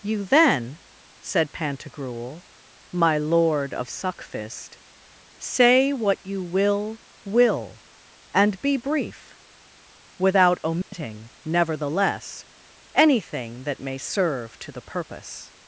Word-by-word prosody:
You 210 0 -2
then, 180 - +4 0.4
said 160 -5 0
Pantagruel, 140 -1 -7 0.5
my 165 -3 +3
Lord 155 -2 +1
of 125 - -5
Suckfist, 120 - -8 0.6
say 255 +3 +5
what 215 -7 +1
you 195 0 -6
will 205 +4 -1 0.2
will, 235 +4 +1 0.5
and 200 -1 +3
be 280 0 +1
brief, 285 +5 -5 0.8
without 185 -1 +5
omitting, 160 - -6 0.2
nevertheless, 160 +2 -1 0.5
anything 130 - +2
that 145 -2 -4
may 135 0 -6
serve 135 - -2
to - - -11
the - - -12
purpose. - - -10
175 Hz, 100 wpm, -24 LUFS, 145-205 Hz, 0.8 s, say